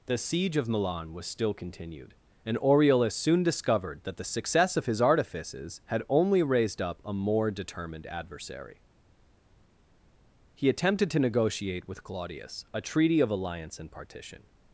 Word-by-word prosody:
The 125 -1 0
siege 165 +6 -1
of 145 - 0
Milan 90 -7 -3
was 90 - -10
still 110 -3 -2
continued, 85 -7 -13 0.3
and 110 +1 -2
Aureolus 135 - +5
soon 170 - +3
discovered 115 - 0
that - - -8
the - - -9
success 175 +1 +2
of - - -1
his 115 -1 -1
artifices - - 0
had 115 0 -3
only 180 +6 +4
raised 120 - +1
up 90 -3 -5
a 105 - -8
more 105 +2 0
determined 85 -5 -10
adversary. 85 -1 -11 1.8
He 140 - -1
attempted 190 +7 +2
to 160 - +1
negotiate 110 -7 0
with - - -12
Claudius - - -10
a - - -4
treaty 160 0 +3
of 125 - +4
alliance 90 -6 -6
and 80 - -14
partition. - - -16
110 Hz, 150 wpm, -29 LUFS, 90-150 Hz, 1.8 s, Aureolus